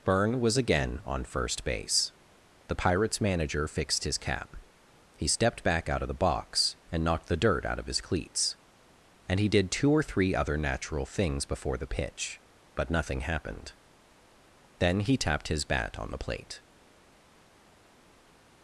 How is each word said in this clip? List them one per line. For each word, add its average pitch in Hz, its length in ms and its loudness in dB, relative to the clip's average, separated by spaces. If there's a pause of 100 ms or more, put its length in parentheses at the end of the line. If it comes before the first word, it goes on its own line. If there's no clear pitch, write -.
Byrne 101 360 2
was 117 180 2
again 71 480 2
on 65 180 -4
first - 400 -4
base. - 480 -2 (560)
The 85 80 -2
Pirates' 95 460 2
manager 80 460 0
fixed - 360 -2
his 73 140 -2
cap, - 400 -6 (580)
he 82 120 -2
stepped - 340 2
back 82 260 0
out 65 140 0
of 65 60 -2
the 65 80 -4
box - 600 0 (140)
and 82 120 0
knocked 82 240 2
the 87 100 2
dirt 82 260 4
out 58 140 -2
of - 80 -8
his - 160 -4
cleats, - 560 -2 (720)
and 92 100 2
he 104 80 4
did 95 240 4
two - 220 2
or 156 100 6
three 95 320 2
other 73 240 0
natural 71 480 -2
things 71 400 -2
before 67 320 -4
the 67 120 -8
pitch, - 520 -6 (360)
but 76 120 -2
nothing 78 320 -2
happened. 65 520 -6 (1040)
Then 92 220 2
he 127 160 2
tapped - 320 -2
his 76 160 -2
bat 60 340 -2
on 53 120 -8
the - 80 -8
plate. - 440 -8 (2000)